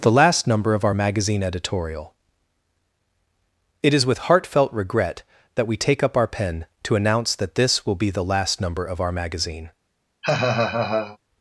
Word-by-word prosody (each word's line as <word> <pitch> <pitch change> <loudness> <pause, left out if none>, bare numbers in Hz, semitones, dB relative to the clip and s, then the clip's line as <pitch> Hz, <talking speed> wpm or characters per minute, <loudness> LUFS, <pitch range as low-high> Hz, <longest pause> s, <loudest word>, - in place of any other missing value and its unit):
THE 115 - +5
LAST 145 +7 +6
NUMBER 110 -2 +2
OF 105 - -1
OUR 105 -3 +2
MAGAZINE 100 0 0
EDITORIAL 85 -4 -5 1.7
It 145 -1 +5
is 140 -4 +4
with 130 +3 -1
heartfelt 155 -6 +4
regret 105 -5 -2 0.3
that - - +1
we 115 - -2
take 140 +4 +1
up 135 - -1
our 120 -3 +3
pen 85 -8 -6 0.2
to - - +1
announce 110 +2 +2
that 95 -5 -6
this 125 +1 +3
will 105 -3 -1
be 105 +4 0
the 95 - -3
last 95 +2 0
number 90 -1 -4
of 90 -1 -7
Our 90 -1 -1
Magazine. 85 -2 -5
105 Hz, 160 wpm, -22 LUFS, 90-115 Hz, 1.7 s, LAST